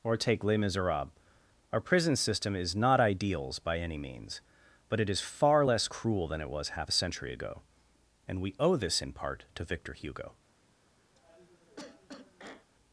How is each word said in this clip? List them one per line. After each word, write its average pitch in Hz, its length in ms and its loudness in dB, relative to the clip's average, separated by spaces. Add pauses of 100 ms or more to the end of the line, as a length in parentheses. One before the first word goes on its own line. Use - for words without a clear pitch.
Or 113 140 2
take 110 260 2
"Les 107 140 4
Miserables." 90 540 0 (600)
Our 110 100 2
prison 170 340 2
system 104 400 0
is 90 200 -4
not 123 240 6
ideals 92 600 0
by 82 200 -2
any 85 180 -4
means, 64 440 -10 (480)
but 110 100 2
it 104 100 2
is 95 120 0
far 147 440 4
less 120 240 4
cruel 101 420 0
than 78 120 -2
it 76 100 -6
was 73 200 -4
half - 220 -6
a - 40 -2
century 87 400 -2
ago, - 300 -10 (640)
and 92 140 -4
we 95 160 -4
owe 170 180 4
this 98 240 0
in 67 120 -8
part - 420 -8
to - 100 -8
Victor 80 300 -6
Hugo. - 400 -10 (2500)